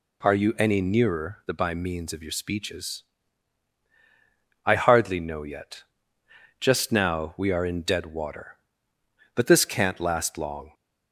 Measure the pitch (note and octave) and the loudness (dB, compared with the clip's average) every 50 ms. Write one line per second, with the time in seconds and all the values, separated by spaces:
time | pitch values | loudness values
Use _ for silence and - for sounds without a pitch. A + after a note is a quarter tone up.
0 | _ _ _ _ - G#2 G2+ G2+ G2+ G#2+ A2+ - G#2+ A2 G#2 G2 F#2 F#2 G2+ A#2 | _ _ _ _ 2 2 4 4 2 0 2 2 2 2 4 2 2 2 2 2
1 | B2 G#2 F2 D#2 D#2 F2 G#2+ _ _ - F2 - F#2 F2 E2+ E2+ F2+ F#2 F2+ F2 | 2 2 0 -4 -6 -8 -10 _ _ -10 -4 -4 -4 -4 -2 -6 -6 -6 -6 -6
2 | E2+ D#2+ - D2+ D#2 D#2 D2+ - - - G2+ G#2 G2+ - - - - - - - | -8 -10 -10 -12 -10 -10 -10 -10 -6 -6 -6 -6 -6 -10 -12 -12 -10 -10 -12 -12
3 | _ _ _ _ _ _ _ _ _ _ _ _ _ _ _ _ _ _ _ _ | _ _ _ _ _ _ _ _ _ _ _ _ _ _ _ _ _ _ _ _
4 | _ _ _ _ _ _ _ _ _ _ _ _ _ G#2+ G#2+ G#2 - - A#2+ A#2+ | _ _ _ _ _ _ _ _ _ _ _ _ _ 2 2 4 6 6 6 6
5 | A2+ - F#2+ F2+ E2 D#2+ D#2+ D2+ D2+ D2 C#2+ C#2 - _ - - - _ _ _ | 4 0 -4 -6 -6 -6 -8 -8 -8 -10 -12 -14 -14 _ -20 -20 -20 _ _ _
6 | _ _ _ _ _ _ - - - _ _ _ - C3+ B2+ - - - A2+ G#2 | _ _ _ _ _ _ -20 -20 -20 _ _ _ 2 2 4 4 2 2 2 2
7 | G2 F2+ E2 D#2+ D#2 D#2+ - - F#2+ G2 F2+ F2 F2+ F2+ F2 F2 D#2+ - F#2+ F2 | 4 2 0 -2 -4 -8 -6 -4 -2 0 0 0 -2 -2 -4 -4 -2 -2 -2 -2
8 | D#2+ D#2+ D#2 D#2+ D#2 D2 C#2+ - - - - _ _ _ _ _ _ _ _ _ | -2 -6 -8 -8 -8 -8 -10 -14 -16 -18 -20 _ _ _ _ _ _ _ _ _
9 | _ _ _ _ _ _ _ - A#2+ - F3 D#3+ - - - - G2+ F#2+ F#2 - | _ _ _ _ _ _ _ -2 6 6 6 6 6 -2 0 0 0 0 0 -2
10 | E2+ E2+ E2+ E2 - - - E2 D#2 D2 C#2+ C#2+ C#2 D#2 _ _ _ _ _ _ | -2 -2 -2 -2 -4 -6 -6 -6 -8 -8 -8 -10 -12 -16 _ _ _ _ _ _
11 | _ _ | _ _